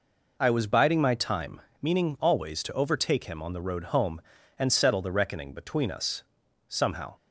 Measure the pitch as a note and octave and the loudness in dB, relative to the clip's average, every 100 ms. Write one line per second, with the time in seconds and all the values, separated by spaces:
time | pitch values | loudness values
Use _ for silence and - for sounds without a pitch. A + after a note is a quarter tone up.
0 | _ _ _ _ C3 A#2+ G#2+ A#2 D3 E3 | _ _ _ _ 2 2 2 4 6 4
1 | C#3 A#2+ - F#2+ C2+ G1+ - _ D3 F#3 | 2 2 0 -2 -4 -12 -20 _ 0 0
2 | E3+ C#3 D#3+ C3 D#2+ D#2+ - - C#3+ D#3+ | 0 0 2 2 0 -6 -4 -2 0 0
3 | - C#3+ - D#2+ E2 F2+ F2+ F2+ E2+ C#3+ | 2 0 0 -6 -6 -4 -4 -4 0 0
4 | G2 E2 _ - _ - C3 - C3+ G2 | 0 -4 _ -20 _ -4 0 2 2 2
5 | F#2 F#2+ G2 E2+ C#2 - - D#3 A#2 - | 0 0 0 -4 -10 -12 -6 -2 -2 -4
6 | - - _ _ _ _ _ - A#2+ E2 | -6 -8 _ _ _ _ _ 0 0 0
7 | D2 - _ | -10 -14 _